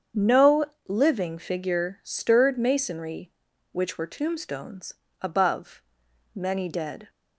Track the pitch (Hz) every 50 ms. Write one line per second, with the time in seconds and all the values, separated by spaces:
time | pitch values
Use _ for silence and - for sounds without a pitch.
0 | _ _ - 220 202 208 247 262 277 285 294 302 311 - _ _ _ - 196 214
1 | 269 320 269 214 180 165 160 165 - - 185 185 180 185 180 175 175 180 196 _
2 | _ - - - - - 226 240 262 277 269 247 233 247 277 277 - - 165 160
3 | 165 160 160 160 180 _ _ _ _ _ _ _ _ _ _ 185 185 180 - -
4 | 160 165 - - 285 330 339 320 - - 147 135 143 160 196 185 - - - _
5 | _ _ _ _ - 170 160 190 190 170 120 - - - - - _ _ _ _
6 | _ _ _ _ _ _ _ 196 175 185 190 190 185 175 156 175 156 151 135 -
7 | 208 - _ _ _ _ _